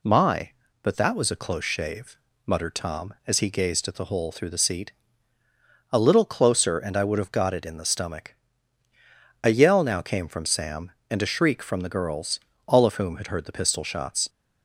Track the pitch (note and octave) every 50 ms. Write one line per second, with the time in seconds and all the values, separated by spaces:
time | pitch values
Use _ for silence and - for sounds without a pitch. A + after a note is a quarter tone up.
0 | _ G#2+ G#2+ C3+ F#3+ E3+ F#2+ D#2 - - _ _ _ _ _ _ - G#2+ - -
1 | G#2+ - B3+ G#3+ B2+ - - - - - F2+ D#2 - - - - E2 D2+ E2 G2+
2 | B2 - - _ _ _ _ _ _ - F#2+ E2 E2+ D#2+ _ - - F2 D#2 D#2
3 | F2 G#2 - _ _ - G2+ - A2+ G2+ - - F#2 F2+ E2+ - - - - -
4 | F2+ - G#2 F2+ E2 D#2+ - - - F2 E2+ E2+ - - F2+ F2 - - _ _
5 | _ _ _ _ _ _ _ _ _ _ _ _ _ _ _ _ _ _ - A#2
6 | A2 C3+ F#3+ A3+ G#3 _ - - C3 A#2+ A#2+ - - G2 E2 E2 - G2+ F#2 G2+
7 | G2+ G#2 G#2 G2+ G2 - - - F#2+ F#2+ F#2 E2+ - F2 E2 D#2+ D#2+ - - -
8 | F#2 E2+ D#2+ D#2 _ - _ _ _ _ _ _ _ _ _ _ _ _ _ _
9 | _ _ _ _ _ _ _ _ - A#2 A2 A#2 C#3+ F3 G3+ G3 E3 B2 G#2 F2
10 | E2+ - G#2 G2 E2+ D2+ - E2 D#2+ - - - D#2+ D#2 D2+ D#2 E2+ F2+ _ _
11 | _ _ A2+ G2 G#2 - - - F3 D#3+ A#2 - - - - F#2 F2+ F2 - G2
12 | F2+ E2 D2+ D2+ E2 - - - _ _ _ _ _ - B2+ B2+ A#2+ A2 - -
13 | G2+ F2+ E2 - G2 - G2 F2 D#2 - - - F#2 - - - D2+ - - E2+
14 | C2+ C2+ _ - - - _ _ _ _ _ _